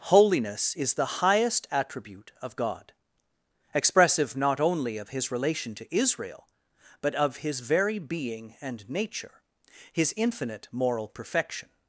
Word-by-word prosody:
Holiness 180 - +5
is 135 -6 +1
the - - -2
highest 210 +6 +4
attribute 105 -7 -5
of - - -9
God, - - -5 0.8
expressive 170 -9 +5
not 140 0 +1
only 150 -8 0
of 105 -1 -9
His 130 -1 -2
relation 125 -2 -2
to 115 - -10
Israel, 270 - 0 0.5
but 145 +1 0
of 145 -2 +1
His 150 -4 -4
very 200 - +1
being 115 - -7
and 120 -7 -9
nature, 220 - -5 0.5
His 160 -3 +1
infinite 225 - -3
moral 120 -4 -1
perfection. - - -4
140 Hz, 130 wpm, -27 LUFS, 120-185 Hz, 0.8 s, Holiness